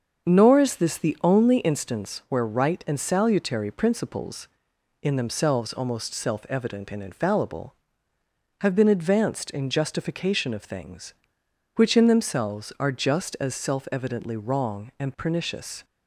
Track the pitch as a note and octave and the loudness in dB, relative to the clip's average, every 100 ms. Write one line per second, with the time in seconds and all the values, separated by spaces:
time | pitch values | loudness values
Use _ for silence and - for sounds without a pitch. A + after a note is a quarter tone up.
0 | _ _ - F#3 A3+ C#4 C4+ - E3 - | _ _ 2 8 8 8 4 2 -2 0
1 | E3+ - E3+ G3+ A#3 B3+ - C#3+ - A2+ | -2 0 4 6 6 4 2 -2 -4 -6
2 | G2 - _ B2+ A2+ A2 C#3 F3+ - C#3+ | -6 -12 _ -2 0 0 0 -2 -4 -4
3 | - F#3 A3+ G3 - A2+ G#2 - A3+ A#3 | 0 2 2 2 0 -4 -4 0 0 0
4 | - - - - - _ _ _ _ _ | -6 -6 -8 -12 -18 _ _ _ _ _
5 | D3+ C3+ A#2+ - D#3 B2+ A2 - B2+ A#2 | -2 -2 -2 0 0 0 -2 -6 -4 -4
6 | - - C3 G#2+ - C3 A#2+ G2+ G2 G#2 | -8 -6 -6 -6 -6 -6 -6 -10 -10 -10
7 | F#2+ - F3 G#3 A#2 E2+ F#2 _ _ _ | -12 -4 -2 0 -2 -8 -14 _ _ _
8 | _ _ _ _ _ _ G3+ F#3 G#3+ G3 | _ _ _ _ _ _ 0 4 4 4
9 | D#3+ G3+ G3 - - C#3+ C3+ C#3+ D#3 - | 2 2 2 -2 -8 -6 -2 -2 -2 -4
10 | - - F#3+ G3+ C3 G#2+ - F#2+ D2+ F2 | -6 -6 -2 -2 -2 -6 -8 -12 -12 -16
11 | - _ _ _ _ _ _ - A3+ A#3 | -18 _ _ _ _ _ _ 2 4 6
12 | A#3 A3+ - C#3 G#2+ G#2 - - C#3 B2+ | 6 6 2 -2 -2 -6 -12 -4 -2 0
13 | C3+ D3+ - - C#3 - - C3+ - C3+ | 0 0 -2 -6 -6 -4 -4 -4 -4 -6
14 | B2+ A#2+ A#2 A2+ G#2+ C#3 A#2+ G2+ A#2 _ | -4 -6 -6 -8 -2 -2 -2 -6 -12 _
15 | C#3 - E3 E3+ - - - - _ _ | -8 -4 -4 -2 -4 -10 -12 -16 _ _